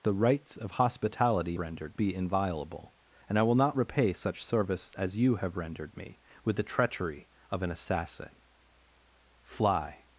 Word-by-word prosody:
The 105 - +3
rights 120 +8 +2
of 110 +1 -9
hospitality 110 -7 +2
rendered 80 -3 -8
be 100 -4 +1
inviolable, 90 -4 -2 0.3
and 105 - 0
I 110 - +7
will 120 +2 +5
not 140 +1 +5
repay 115 -6 +2
such - - -4
service - - 0
as 95 +1 -2
you 125 0 +5
have 90 -2 -4
rendered 80 -3 -8
me - - -13 0.2
with - - 0
the - - +1
treachery - - -1 0.2
of 95 - -3
an 90 - -1
assassin. 85 - -4 1.0
Fly 60 - 0
95 Hz, 155 wpm, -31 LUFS, 85-115 Hz, 1.0 s, I